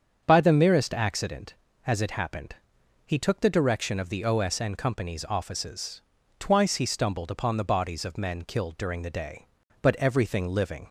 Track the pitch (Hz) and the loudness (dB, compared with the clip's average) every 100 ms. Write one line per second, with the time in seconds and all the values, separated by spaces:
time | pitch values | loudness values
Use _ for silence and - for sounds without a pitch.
0 | _ _ - 160 165 151 175 165 - - | _ _ 6 6 8 6 6 6 2 -2
1 | 107 - 92 69 - _ _ _ - 104 | -2 -2 -6 -8 -14 _ _ _ -2 -2
2 | 107 - 85 - 71 - _ _ _ _ | -2 -4 -6 -6 -12 -18 _ _ _ _
3 | _ 143 - 196 214 170 135 107 - 98 | _ 0 0 2 2 4 2 0 -2 -4
4 | 90 98 110 113 92 - 110 98 131 110 | -2 -2 0 2 0 -2 -4 -4 -4 -4
5 | 87 80 - 101 - - - - - - | -6 -8 -4 -4 -4 -8 -8 -10 -12 -12
6 | _ _ _ _ - 196 202 - 127 - | _ _ _ _ 2 4 4 0 -2 0
7 | 110 87 85 101 120 110 98 98 90 82 | -2 -2 -6 -4 -2 -2 0 0 0 -6
8 | 95 95 95 87 85 120 85 82 95 87 | -8 -6 -6 -6 -6 -6 -6 -6 -6 -4
9 | 87 87 76 - _ _ _ _ 135 - | -6 -8 -8 -14 _ _ _ _ 2 2
10 | 135 127 107 104 90 95 95 78 - | 0 2 0 -2 -2 -2 -2 -6 -12